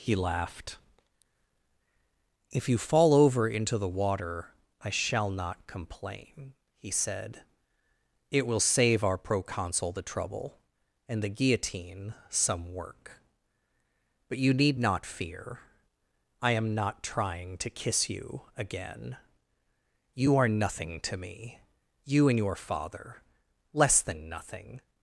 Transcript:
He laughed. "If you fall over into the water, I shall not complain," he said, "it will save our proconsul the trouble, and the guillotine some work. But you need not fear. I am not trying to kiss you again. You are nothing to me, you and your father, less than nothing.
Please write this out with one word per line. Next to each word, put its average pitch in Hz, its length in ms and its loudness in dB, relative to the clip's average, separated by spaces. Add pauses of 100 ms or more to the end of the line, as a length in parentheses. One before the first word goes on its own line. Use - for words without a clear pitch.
He 113 120 2
laughed. 87 640 -4 (1700)
"If - 180 -2
you 120 120 2
fall 156 340 6
over 131 340 8
into 110 300 0
the 98 160 -2
water, 92 600 -2 (260)
I 107 80 -6
shall 107 400 0
not 92 380 -6
complain," 101 880 -12 (200)
he - 140 -12
said, 101 540 -4 (880)
"it 135 160 2
will 113 120 2
save 117 440 4
our 95 160 2
proconsul 90 720 -2
the 98 100 -8
trouble, 92 580 -8 (480)
and 113 160 -2
the 104 60 -2
guillotine 101 840 -2 (160)
some 87 420 -2
work. - 480 -12 (1080)
But 113 80 -6
you 135 160 4
need 135 260 4
not 101 360 0
fear. - 480 -8 (760)
I 120 120 2
am 110 240 0
not 104 260 -2
trying 90 560 -4
to - 200 -8
kiss - 300 0
you - 340 -8 (140)
again. 113 600 -8 (960)
You 135 220 4
are 127 100 6
nothing 92 540 0
to - 160 -6
me, 95 420 -14 (460)
you 143 240 4
and 120 100 4
your 98 160 0
father, - 680 -8 (520)
less 147 280 6
than 80 280 -8
nothing. 92 520 -12 (220)